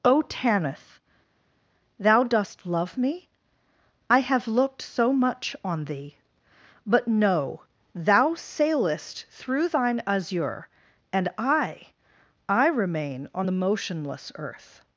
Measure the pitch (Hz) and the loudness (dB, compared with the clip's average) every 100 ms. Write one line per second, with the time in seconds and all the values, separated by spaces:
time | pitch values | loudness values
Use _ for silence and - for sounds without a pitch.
0 | 143 190 202 - 254 202 156 - - - | 4 4 0 -2 0 2 0 -6 -18 -20
1 | _ _ _ _ _ _ _ _ _ _ | _ _ _ _ _ _ _ _ _ _
2 | 202 214 175 220 196 - 175 170 180 - | 4 4 4 0 0 -8 -4 -2 -2 -2
3 | 254 349 _ _ _ _ _ _ _ _ | -2 -2 _ _ _ _ _ _ _ _
4 | _ 247 262 262 - 220 269 - - - | _ 2 4 0 2 2 0 -2 -8 0
5 | 240 269 247 - - - 190 160 147 143 | 2 4 0 -2 -8 -6 -6 -4 -6 -8
6 | 143 _ _ _ _ _ - _ 214 233 | -10 _ _ _ _ _ -20 _ 0 2
7 | - 214 208 175 135 - _ _ _ 175 | 2 2 4 2 -2 -8 _ _ _ -4
8 | 165 202 294 330 - - 302 311 180 151 | 4 4 4 -2 -10 -2 0 2 0 -2
9 | - - - - - 262 339 277 240 240 | -8 -16 -18 -16 -4 -2 0 0 0 -2
10 | 202 196 165 180 139 104 - _ _ _ | -2 -2 -2 -2 -2 -6 -14 _ _ _
11 | _ 190 180 - 247 302 185 151 - _ | _ -2 -2 -4 0 0 0 -8 -20 _
12 | _ _ _ _ - 202 302 277 185 160 | _ _ _ _ -2 2 2 2 -2 -2
13 | 143 131 139 175 190 185 185 208 - 165 | -4 -8 -8 -4 -2 0 0 -2 -4 -6
14 | 143 127 - - 147 - - - _ | -6 -8 -12 -12 -12 -12 -20 -20 _